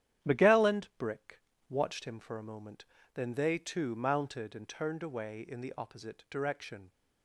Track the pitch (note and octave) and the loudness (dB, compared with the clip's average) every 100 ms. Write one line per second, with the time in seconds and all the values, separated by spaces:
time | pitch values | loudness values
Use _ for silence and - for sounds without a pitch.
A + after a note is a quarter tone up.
0 | _ _ D3 C3+ G3 A3 G#3+ G#3 - _ | _ _ -2 8 10 10 8 2 -4 _
1 | A#2 G#2+ - - _ _ _ C3 D3 - | -4 -4 -12 -20 _ _ _ -2 0 -2
2 | - A2+ - A2+ G#2+ G#2+ G#2 G#2 - _ | -10 -12 -10 -10 -8 -12 -12 -16 -20 _
3 | _ - B2 A#2+ D3+ E3+ - F#3 C#3 A2+ | _ -4 -2 2 2 0 -2 -2 -2 0
4 | C3 C#3+ C#3+ B2+ A2 A2+ A2 - D#3 D#3+ | 2 2 0 -6 -8 -10 -12 -4 -4 -4
5 | E3 A#2+ G#2+ A2 - A#2+ C3 - A#2 A#2 | -6 -6 -6 -8 -10 -10 -8 -8 -10 -10
6 | A2 - _ C#3 C#3+ C#3+ - G#2 F#2+ _ | -14 -14 _ -4 -2 -4 -10 -14 -18 _
7 | _ _ | _ _